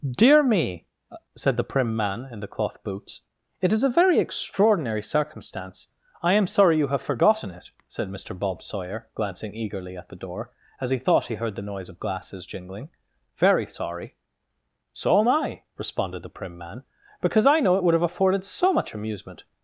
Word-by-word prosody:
'Dear 260 - +7
me,' 180 - 0 0.5
said - - +2
the - - +1
prim 125 -5 -1
man 110 +3 -2
in 115 -5 -11
the 100 - -7
cloth 105 0 -5
boots, 100 -2 -4 0.4
'it 185 - +2
is 220 +3 +3
a 275 - +4
very 350 +8 +5
extraordinary 170 - +2
circumstance.' 150 +7 -3 0.4
'I 175 +2 +4
am 205 -2 +4
sorry 180 -4 +5
you 145 -3 +1
have 140 0 -1
forgotten 210 - +2
it,' 90 0 -15 0.2
said - - -4
Mister 95 -1 -6
Bob 95 0 -4
Sawyer, 105 +4 -4
glancing 105 0 -4
eagerly 95 -5 -6
at 90 - -13
the - - -12
door, 95 +5 -8 0.3
as 130 -1 -1
he 130 - +1
thought 130 - +2
he 115 - -4
heard 110 -1 -4
the 100 - -7
noise 95 -2 -6
of 90 -2 -16
glasses 95 -1 -4
jingling; 95 - -10 0.5
'very - - +4
sorry.' - - -4 0.8
'So - - +3
am 215 - +3
I,' 290 +2 +1
responded - - -3
the - - -12
prim 85 - -11
man, 85 +9 -11 0.4
'because 220 +2 +3
I 300 +3 +7
know 190 -10 +4
it 190 - -1
would 170 -2 +4
have 165 - +3
afforded 190 +2 +1
so 360 - +3
much 315 - -1
amusement. 105 -1 -8
120 Hz, 185 wpm, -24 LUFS, -, 0.8 s, Dear